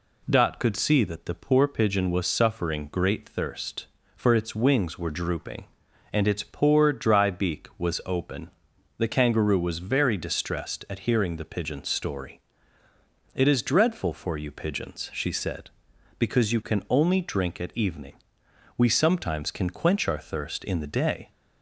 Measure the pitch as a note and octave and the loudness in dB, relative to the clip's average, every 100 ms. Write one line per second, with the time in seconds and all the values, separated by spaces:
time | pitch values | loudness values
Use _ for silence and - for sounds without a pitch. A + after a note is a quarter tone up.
0 | _ _ - B2+ A#2+ - A#2+ - - D3+ | _ _ 2 4 4 2 -2 0 2 2
1 | F2+ E2 - E2+ - C3 C#3 - G#2+ G2 | 2 -2 -6 -8 2 4 4 2 0 2
2 | F#2 F2+ F2 - A2+ - E2 D2+ D2+ F2+ | 0 0 -2 0 0 0 -4 -4 -4 0
3 | F#2 - - - D2+ - - - - _ | 0 0 -6 -6 -6 -6 -12 -12 -16 _
4 | _ _ B2 A#2 G#2 A2 B2+ C3 F2 - | _ _ 2 2 0 0 2 2 0 -4
5 | E2+ D#2 E2+ E2+ A#1 - - _ _ _ | -4 -2 -2 -2 -6 -12 -14 _ _ _
6 | _ G#2 G2+ G2+ - - D3+ D3+ D3+ B2+ | _ 0 2 0 -6 0 4 6 4 2
7 | A2 G#2 G2+ F#2 F#2 D#2 - - F2 E2 | 2 4 4 0 -2 -2 -10 -4 -2 -2
8 | - F2+ - C#2+ D#2+ _ _ _ _ - | -4 -4 -4 -12 -12 _ _ _ _ -4
9 | A2+ - B2 A2+ G#2 F#2+ F2 E2 F2+ C3+ | -2 2 2 4 4 4 2 -4 -2 0
10 | C#3 G2+ D#2+ - - D#2 C2+ - - F#2+ | 0 0 -4 -6 -4 -6 -6 -12 -10 -6
11 | - A#2 F#2 D#2+ D#2+ - D#2+ C#2+ - - | 0 0 0 -4 -6 -8 -6 -8 -6 -6
12 | E2 C#2 C2+ - _ _ _ _ _ _ | -4 -6 -10 -16 _ _ _ _ _ _
13 | _ _ _ - C3+ C3 - D#3 A#3 - | _ _ _ 0 2 2 2 2 2 0
14 | F2 D#2 - D#2 D2+ - D#2+ D2 - - | -4 -2 -6 -4 -6 -6 -6 -6 -10 -12
15 | - - F#2 D#2+ - C#2 - _ _ _ | -12 -6 -4 -4 -6 -6 -14 _ _ _
16 | _ _ A2+ B2+ G#2+ A2+ - G#2+ - B2+ | _ _ 0 2 2 0 0 -2 2 2
17 | E3+ F#3 F3+ G2 F2+ - F2 - G2+ D#2 | 4 2 0 -2 -2 -2 -8 -2 -2 -4
18 | C#2 - _ _ _ _ - - A#2+ - | -14 -16 _ _ _ _ -14 0 2 4
19 | D#3+ F3+ E2+ D#2 D#2+ - F2+ - E3+ G3+ | 2 2 0 -4 -4 -2 -4 0 0 0
20 | - D2+ - D#2 D2 - - F2 D2+ A#2+ | -2 -4 -4 -6 -6 -8 -4 -4 -2 -2
21 | D3+ - - _ _ _ | -2 -4 -12 _ _ _